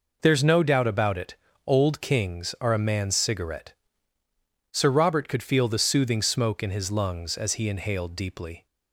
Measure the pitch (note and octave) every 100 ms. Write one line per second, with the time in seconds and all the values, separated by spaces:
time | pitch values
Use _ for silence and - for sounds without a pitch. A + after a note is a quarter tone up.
0 | _ _ D#3+ D3 D3 E3+ D3+ C3+ A#2 G#2
1 | G#2 F#2 F2+ - _ _ - C3+ D3 D3
2 | - C3+ F#2+ E2+ F2 - A#2+ A2 G#2+ G#2+
3 | G2 - - G2+ E2 D2+ - _ _ _
4 | _ _ _ _ _ _ _ - C#3+ C3+
5 | F3 D#3 - B2 - C3+ A#2+ A2 - C#3+
6 | B2+ A2 - - A2+ G#2 G2+ G2+ F#2+ G#2
7 | G2 E2+ E2+ - G#2+ - G#2+ G2 G#2+ G2
8 | F2 F2 F#2+ - E2+ E2+ _ _ _